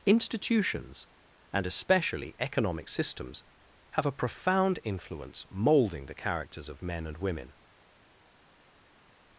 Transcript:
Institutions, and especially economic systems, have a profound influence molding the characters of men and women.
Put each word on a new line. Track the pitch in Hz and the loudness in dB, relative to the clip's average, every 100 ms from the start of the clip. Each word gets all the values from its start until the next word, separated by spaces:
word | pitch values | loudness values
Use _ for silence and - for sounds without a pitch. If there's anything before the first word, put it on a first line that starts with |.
Institutions, | - 226 - 220 - 226 190 - 65 65 - - - - - | 6 4 4 -4 2 2 2 -2 -8 -14 -16 -20 -20 -20 -4
and | 98 90 | -2 0
especially | - - 185 - 80 67 - | -2 4 2 2 -4 -8 -6
economic | 139 - 104 80 - | -2 0 0 -2 -2
systems, | - 156 - 64 - - - - - - | -2 -2 -4 -8 -10 -16 -20 -20 -20 -4
have | - 143 | 0 0
a | |
profound | - 120 - - 190 190 185 | -2 -4 0 2 4 4 2
influence | 110 92 - 80 67 - - | -2 -4 -6 -10 -10 -12 -10
molding | 95 120 156 110 78 69 | 0 6 6 6 0 -8
the | |
characters | 71 107 82 71 - 76 | -6 -2 -2 -4 -10 -10
of | 69 | -8
men | 90 85 80 | -4 -4 -4
and | 78 | -2
women. | 95 80 64 - - - - _ - - - _ - - - - - - - _ - | -2 -2 -8 -18 -20 -20 -20 _ -20 -20 -20 _ -20 -20 -20 -20 -20 -20 -20 _ -20